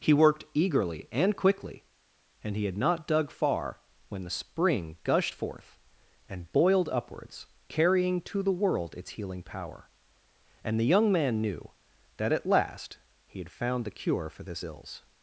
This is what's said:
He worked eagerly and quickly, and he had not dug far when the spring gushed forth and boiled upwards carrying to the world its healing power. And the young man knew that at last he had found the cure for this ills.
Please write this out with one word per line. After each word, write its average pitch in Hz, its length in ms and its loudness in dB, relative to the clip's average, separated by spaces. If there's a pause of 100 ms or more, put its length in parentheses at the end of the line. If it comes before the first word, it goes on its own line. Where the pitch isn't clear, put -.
He 156 120 6
worked 151 320 6 (100)
eagerly 131 560 2
and 175 260 2
quickly, - 460 0 (580)
and 104 140 -4
he 107 100 0
had 95 120 0
not 156 320 0
dug 156 240 0
far 87 480 -2 (260)
when 98 140 -6
the 87 100 -8
spring 107 720 -2
gushed 156 320 0
forth - 460 -10 (500)
and 90 240 -10
boiled 180 380 4
upwards - 580 -8 (200)
carrying 180 540 2
to 196 220 -4
the 196 80 2
world 160 420 0
its - 180 -12
healing 92 300 -6
power. - 480 -10 (720)
And 110 140 -2
the 113 60 2
young 202 280 4
man 131 300 2
knew 104 300 -4 (460)
that 110 140 0
at - 140 -2
last - 520 -2 (280)
he - 140 -10
had 80 100 -10
found 123 340 -2
the 101 60 -6
cure 92 400 -2
for - 140 -14
this 87 200 -8
ills. - 420 -12 (180)